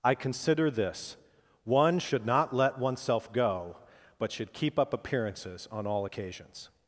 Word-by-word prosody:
I 125 +2 +5
consider 135 +5 +1
this 110 -4 -4 0.5
one 150 +9 +5
should 140 -8 -1
not 130 +5 +3
let 130 +1 +3
oneself 125 -3 -1
go, 90 -8 0 0.4
but - - -3
should - - -7
keep 150 -1 -1
up 140 - +2
appearances 100 -8 -4
on 105 -1 -6
all 105 -1 -1
occasions." 95 -2 -10
125 Hz, 150 wpm, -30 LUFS, 105-135 Hz, 0.5 s, I